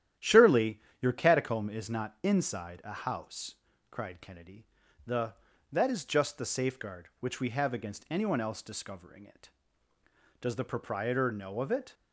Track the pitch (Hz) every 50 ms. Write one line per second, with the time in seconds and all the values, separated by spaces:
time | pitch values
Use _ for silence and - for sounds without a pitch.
0 | _ _ _ _ - - - 220 240 208 139 117 110 110 107 - _ _ _ _
1 | - 127 123 - - 165 170 147 - - 117 110 104 104 104 110 104 104 117 113
2 | 110 107 - _ - 196 202 185 156 - - 92 85 87 87 90 - 104 104 -
3 | - 135 110 85 80 - - - - - - _ _ _ _ _ _ _ - -
4 | 110 92 90 - - - 92 85 82 87 98 110 110 _ _ _ _ _ _ _
5 | - 117 123 120 117 113 - _ _ _ _ _ _ _ 135 165 226 262 254 185
6 | - - - 147 139 - - - 120 - - - 127 131 123 - - 104 92 87
7 | 87 - _ _ - 127 - - 127 120 110 139 143 131 123 110 104 104 104 -
8 | - _ 156 185 220 208 165 120 110 110 107 - - - 101 - - - 98 90
9 | 85 80 69 95 101 98 _ - - - _ _ _ _ _ _ _ _ _ _
10 | _ _ _ _ _ _ _ _ - 123 113 127 120 - - 117 - - 113 98
11 | 104 120 127 131 131 123 110 104 95 95 98 117 135 143 226 277 - - - _
12 | _ _